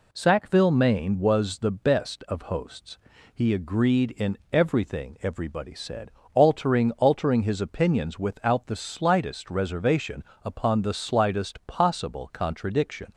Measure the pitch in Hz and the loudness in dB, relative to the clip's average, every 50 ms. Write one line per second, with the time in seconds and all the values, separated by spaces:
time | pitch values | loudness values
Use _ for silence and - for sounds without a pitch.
0 | _ _ _ - - 175 190 - - - - 185 190 180 156 127 131 127 110 87 | _ _ _ 0 2 2 2 2 0 2 4 4 4 6 4 4 4 4 4 2
1 | 80 95 101 92 92 107 107 107 107 95 92 - 110 107 98 95 _ 143 139 117 | 0 -2 -2 2 4 4 4 4 2 -2 -4 -2 -2 -2 -2 0 _ 2 2 2
2 | - - - - - - 98 82 - - 92 73 - - - - _ - - _ | 0 -4 -14 -14 -8 -8 -8 -8 -6 -6 -6 -6 -6 -10 -18 -20 _ -20 -20 _
3 | _ _ _ - - - _ - 120 113 107 95 85 78 95 110 120 127 127 127 | _ _ _ -20 -20 -20 _ 0 0 2 2 0 -2 -2 0 2 4 4 4 2
4 | 127 117 - - 107 101 98 - _ _ - 151 175 165 - 120 95 - - 80 | 2 -2 -2 -4 -4 -4 -4 -6 _ _ 0 0 2 2 0 -2 0 -2 -6 -8
5 | 67 65 82 - - 98 85 - 85 76 - 80 76 76 76 - - - - 113 | -8 -10 -12 -6 -6 -6 -4 -4 -8 -6 -6 -8 -10 -10 -12 -14 -12 -12 -12 -12
6 | 107 - _ _ _ - _ 131 147 160 147 - - 135 127 120 117 117 - _ | -12 -16 _ _ _ -2 _ 6 6 6 4 0 0 2 2 4 2 2 2 _
7 | 127 135 151 - - 147 127 117 101 107 104 95 101 85 - - 165 180 165 110 | 4 4 4 4 0 2 2 2 2 0 -2 -2 -4 -6 -2 0 0 2 2 0
8 | 85 82 82 - 95 101 - - - 117 120 120 _ - 110 - - - - - | -2 -4 -6 -4 -6 -6 -6 -2 0 0 0 0 _ -6 -8 -8 -8 -12 -10 -2
9 | 160 170 180 185 147 71 - - - - 90 95 98 87 90 87 92 123 156 - | 0 2 2 2 0 -4 -10 -10 -12 -6 -2 -2 -2 -2 -4 -2 0 2 0 0
10 | - - 76 76 - - - _ _ 113 - - - 117 110 110 98 104 101 - | -2 -8 -12 -12 -14 -16 -20 _ _ -10 -8 -2 0 2 2 2 0 -2 -4 -4
11 | - - 123 113 107 104 95 101 98 - - - _ - - - 175 180 165 - | -6 0 2 2 2 2 0 -4 -6 -6 -10 -16 _ -16 0 0 0 0 0 -4
12 | - 69 64 65 65 - - - 95 82 82 - - 98 101 139 151 - - - | -10 -10 -10 -10 -12 -12 -8 -6 -4 -4 -4 -6 -6 -4 -2 -2 -4 -4 -8 -16
13 | - - _ | -16 -16 _